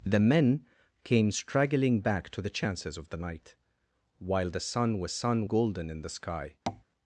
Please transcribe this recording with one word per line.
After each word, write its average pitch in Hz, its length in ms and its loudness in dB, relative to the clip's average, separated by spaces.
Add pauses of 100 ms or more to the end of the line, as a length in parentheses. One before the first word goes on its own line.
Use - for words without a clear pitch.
The 104 160 4
men 135 460 4 (380)
came 110 280 4
straggling 135 680 0
back 98 300 0
to - 100 -8
the 95 80 -4
chances 87 480 -6
of 78 120 -14
the 82 80 -8
night 82 380 -10 (640)
while 92 340 0
the 90 80 -4
sun 113 400 0
was 87 120 -4
sun 113 400 -2
golden 98 460 0
in 78 140 -8
the 85 60 -8
sky. 76 460 -8 (500)